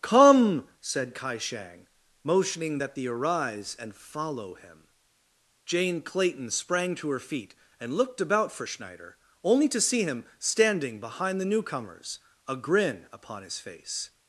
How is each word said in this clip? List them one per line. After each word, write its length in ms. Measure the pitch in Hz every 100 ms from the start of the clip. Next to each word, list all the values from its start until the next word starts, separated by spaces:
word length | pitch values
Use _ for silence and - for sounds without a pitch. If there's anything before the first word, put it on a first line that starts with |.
"Come!" 640 | - 240 277 269 220 151 - _
said 340 | - 139 123
Kai 240 | - 131 117
Shang, 500 | - 117 92 87 - _ _ _
motioning 560 | 147 190 185 165 160 147
that 180 | 139
the 140 | - 127
arise 680 | 120 147 175 131 107 98 -
and 160 | 113
follow 580 | - - 151 156 131 98
him. 360 | 87 92 80 78 _ _ _ _ _ _ _
Jane 380 | - 170 185 170
Clayton 480 | - 185 185 135 120
sprang 440 | - - 180 180 170
to 120 | 151
her 80 | 131
feet 360 | - 147 95 - _ _
and 160 | 120 165
looked 240 | 262 254
about 300 | 160 208 202
for 160 | -
Schneider, 520 | 117 - 98 87 85 - _ _
only 260 | 175 254 302
to 120 | 240
see 220 | - 247
him 240 | 175 120 - _
standing 600 | - - 220 196 135 110
behind 400 | 117 - 185 190
the 120 | 190
newcomers, 680 | 214 - 139 104 82 - - _ _ -
a 100 | 131
grin 500 | 120 196 185 98 -
upon 300 | - - 104
his 160 | 95 -
face. 520 | 98 82 - - - _